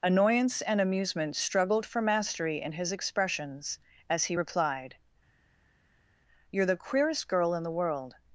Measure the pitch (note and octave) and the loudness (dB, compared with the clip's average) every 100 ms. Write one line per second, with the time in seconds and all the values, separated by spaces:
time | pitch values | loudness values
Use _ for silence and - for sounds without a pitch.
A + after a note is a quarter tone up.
0 | F#3 F#3 G#3 A#3+ B3+ - - G#3+ F#3+ F#3+ | 4 4 6 4 2 0 0 2 2 0
1 | F#3+ E3+ D#3 - - G3 F#3 G#3+ A3 A#3+ | -2 -2 -4 -2 0 2 2 2 0 -2
2 | A3 G#3+ G#3 - D#3+ D3+ E3+ D#3+ F3 G3 | 2 2 0 -2 -4 -2 -6 -6 -4 -4
3 | - - F#3+ - C#3+ C#3 - - _ - | -4 -2 -2 -2 -8 -10 -10 -12 _ -20
4 | _ E3 D3+ F3 D#3+ F3+ D#3 C3+ C3 - | _ -2 0 -2 -2 0 0 -2 -8 -18
5 | _ _ _ _ _ _ _ _ _ _ | _ _ _ _ _ _ _ _ _ _
6 | _ _ _ _ _ G3 F#3 F3+ - C4+ | _ _ _ _ _ 0 2 2 2 2
7 | D4+ D4+ - F#3 E3+ F3 E3 E3 E3+ C#3+ | 2 0 0 2 2 0 -2 -2 0 -2
8 | C3 - _ | -6 -16 _